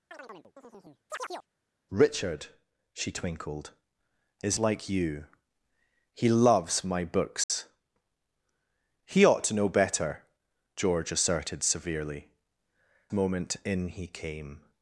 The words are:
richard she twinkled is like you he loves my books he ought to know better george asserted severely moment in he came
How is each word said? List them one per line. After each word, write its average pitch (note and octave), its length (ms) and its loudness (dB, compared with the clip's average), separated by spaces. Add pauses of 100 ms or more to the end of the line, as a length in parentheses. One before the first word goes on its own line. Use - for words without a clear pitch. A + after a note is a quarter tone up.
(1900)
richard F#2+ 540 2 (480)
she - 160 -6
twinkled D2+ 640 -8 (680)
is G#2 160 0
like A2 320 0
you D#2+ 360 -2 (840)
he - 160 0
loves A2+ 560 4
my F2+ 220 -2
books - 580 -2 (1400)
he G3 180 6
ought D#3 200 6
to - 100 -2
know G2+ 160 2
better F2+ 580 2 (480)
george F2 360 0
asserted E2 520 -2
severely D2+ 680 -4 (800)
moment F#2 540 -2
in F#2 240 -2
he F2 180 -10
came D#2 560 -10 (180)